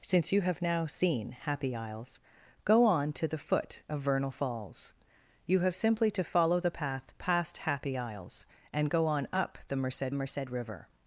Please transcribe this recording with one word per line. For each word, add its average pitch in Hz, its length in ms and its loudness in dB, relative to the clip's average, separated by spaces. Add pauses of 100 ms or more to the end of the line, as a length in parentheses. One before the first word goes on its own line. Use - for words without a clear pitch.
Since - 300 2
you 196 100 4
have 175 200 -2
now 170 260 0
seen 151 540 0
Happy 139 340 -2
Isles, 113 440 -6 (460)
go 233 200 8
on 151 280 4
to - 140 0
the 151 100 -2
foot - 500 -2
of 147 140 -4
Vernal 135 300 0
Falls. 117 640 -6 (520)
You 180 140 2
have 175 160 2
simply 220 360 2
to 185 120 -2
follow 170 360 2
the 175 120 0
path 135 480 -6
past 175 400 0
Happy 139 380 -2
Isles, 110 480 -6 (280)
and 151 160 2
go 165 180 2
on 143 260 0
up - 340 -2
the 139 80 -2
Merced 131 400 0
Merced 135 380 -4
River. 117 380 -6 (200)